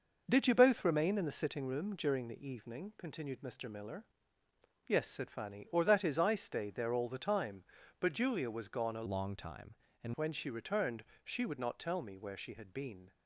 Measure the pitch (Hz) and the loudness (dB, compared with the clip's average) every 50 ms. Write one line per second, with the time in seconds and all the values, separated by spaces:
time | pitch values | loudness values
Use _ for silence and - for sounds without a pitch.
0 | _ _ _ _ _ - 214 269 - 254 233 247 247 262 254 - - 175 151 151 | _ _ _ _ _ 4 4 4 6 6 10 10 10 10 8 4 2 4 4 4
1 | 156 180 208 214 180 147 - - - 143 - 151 135 131 131 139 185 208 202 - | 4 4 2 0 0 -2 -2 0 -2 -2 -2 -2 -2 -2 -2 -2 -2 -4 -6 0
2 | - 147 139 131 120 117 - - - 139 131 110 - 117 117 135 180 214 - - | 0 2 2 2 0 -4 -8 -8 -6 -8 -8 -8 -8 -10 -8 -8 -8 -10 -12 -10
3 | - 160 131 - 151 139 131 - - 127 - - - 117 107 104 104 104 143 208 | -12 -10 -8 -6 -6 -6 -6 -6 -6 -8 -8 -8 -8 -8 -8 -6 -6 -8 -8 -10
4 | 226 _ _ _ _ _ _ _ _ _ _ _ _ _ _ _ _ - 214 165 | -12 _ _ _ _ _ _ _ _ _ _ _ _ _ _ _ _ 2 2 2
5 | - - - - 101 - - - 110 101 101 101 - - - 170 165 185 214 196 | 2 0 -4 -4 -6 -6 -4 -6 -6 -6 -6 -10 -8 2 2 4 6 6 6 6
6 | - 165 135 151 170 202 220 196 - - - 120 104 104 95 - 117 117 120 123 | 6 0 2 4 2 2 2 0 -4 -4 -2 -2 -2 -2 -2 -2 0 0 2 0
7 | 120 117 127 131 - 196 208 196 147 107 98 95 - _ - - - - _ _ | 0 -2 -4 -4 0 0 0 0 0 -2 -6 -10 -16 _ -20 -20 -20 -20 _ _
8 | - 180 151 - 240 269 247 185 131 117 107 117 107 98 - 123 117 113 110 113 | -2 0 2 2 0 0 2 0 -2 -2 -2 -4 -6 -4 -2 0 0 0 0 -2
9 | 113 98 98 95 98 101 101 - - 85 69 53 - - - _ _ _ _ _ | -2 -2 0 0 0 -2 -4 -6 -8 -10 -10 -10 -14 -16 -18 _ _ _ _ _
10 | - 113 117 - 156 160 156 - - 135 117 113 - - 202 214 185 127 117 110 | -6 -6 -2 -2 -2 -2 -2 -4 -6 -6 -6 -6 -4 -2 0 0 0 0 -4 -6
11 | - _ - - _ - - - 247 202 147 127 123 120 - - - 165 180 185 | -12 _ -20 -20 _ -10 -4 -4 -4 -4 -2 -2 -2 -4 -4 -4 -4 -2 -2 -2
12 | 131 104 95 95 104 101 98 - - - 104 113 107 98 95 135 143 127 101 92 | -4 -6 -10 -8 -6 -6 -6 -6 -8 -10 -10 -12 -12 -10 _ -8 -8 -8 -10 -12
13 | 92 90 _ _ _ | -16 -20 _ _ _